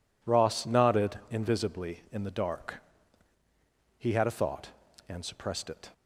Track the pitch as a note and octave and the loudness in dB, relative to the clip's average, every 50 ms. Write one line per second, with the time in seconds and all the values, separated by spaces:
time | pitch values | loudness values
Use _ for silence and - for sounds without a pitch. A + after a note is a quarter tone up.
0 | _ _ _ _ _ A#2 A#2 A#2 A2+ A2 - - - A2+ A2+ B2 B2 A#2+ G#2+ G#2+ | _ _ _ _ _ 4 6 6 6 6 2 -2 -4 2 4 6 6 6 6 4
1 | G#2 G2+ - - - - A2+ A2 A2 A2+ A#2 G2+ G#2+ G2 E2+ F2+ F2+ E2+ E2+ - | 2 2 -2 -8 -12 -6 -6 -4 0 0 0 0 0 -4 -4 -6 -8 -8 -8 -12
2 | - _ - G#2+ G2+ G2 F2+ A2+ G2+ F2 D#2+ - - - - - _ _ _ _ | -14 _ -8 -8 -8 -6 -4 -4 -2 -2 -4 -6 -10 -14 -14 -14 _ _ _ _
3 | _ _ _ _ _ _ _ _ _ _ _ _ _ _ _ _ _ _ _ _ | _ _ _ _ _ _ _ _ _ _ _ _ _ _ _ _ _ _ _ _
4 | - A#2+ G#2 A2+ A2 A#2 - - G#2 C#2+ C#2 - - - - _ _ _ _ - | -2 0 2 2 0 0 0 -2 -2 -2 -2 -8 -12 -20 -20 _ _ _ _ -20
5 | _ - F#2 F2 F2 - - - - G#2 F2+ - - - D#2+ _ - - - _ | _ -12 -12 -10 -10 -12 -14 -8 -8 -6 -6 -6 -10 -12 -14 _ -16 -20 -20 _
6 | _ | _